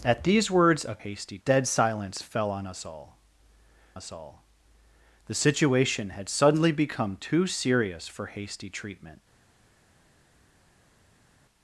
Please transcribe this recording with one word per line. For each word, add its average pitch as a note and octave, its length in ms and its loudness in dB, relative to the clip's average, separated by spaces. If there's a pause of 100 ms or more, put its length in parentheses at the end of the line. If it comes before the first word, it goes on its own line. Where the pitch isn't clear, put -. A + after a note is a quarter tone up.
At A#2+ 200 2
these G#3 260 2
words E3+ 340 4
a A2 140 -8
hasty, G2+ 500 -12
dead C3 200 4
silence G#2+ 540 0
fell G#2+ 300 -4
on G2 160 -6
us F#2 180 -12
all D#2 320 -14 (760)
us - 180 -14
all. D#2+ 320 -16 (840)
The A2 60 -6
situation C3 760 2
had F#2+ 180 -12
suddenly D#3 420 4
become A#2 480 -2
too F3+ 280 0
serious A2+ 600 0
for G2+ 200 -10
hasty G#2 420 -12
treatment. E2+ 500 -14 (2500)